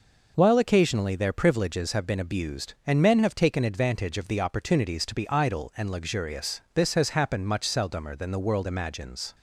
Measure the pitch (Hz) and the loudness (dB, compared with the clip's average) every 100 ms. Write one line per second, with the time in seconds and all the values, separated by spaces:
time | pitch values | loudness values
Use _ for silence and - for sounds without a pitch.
0 | _ _ _ - 196 240 233 202 170 117 | _ _ _ 4 6 6 6 4 6 2
1 | 98 92 98 - 175 120 92 92 85 113 | 0 0 -2 2 2 2 -2 -2 -2 -2
2 | 90 98 87 98 80 69 - - - 143 | -2 -4 -2 -2 -4 -6 -12 -10 0 4
3 | 185 226 214 - 160 143 117 92 127 120 | 6 6 2 2 2 2 -2 0 0 0
4 | 95 101 95 104 90 110 - 165 95 80 | -4 -4 -4 -2 -2 -4 0 0 0 -4
5 | - - 104 143 143 87 120 - 101 90 | -6 -6 -2 0 0 -2 -8 -6 -6 -4
6 | 82 107 80 71 - - _ - 170 175 | -4 -4 -4 -6 -8 -10 _ -2 0 0
7 | 147 156 143 110 95 107 - 135 98 82 | 0 0 -2 -2 -2 -2 -2 -2 -4 -6
8 | 76 71 90 95 98 104 92 90 82 - | -10 -8 -6 -4 -2 -2 -2 -4 -6 -8
9 | 65 62 - _ | -12 -10 -12 _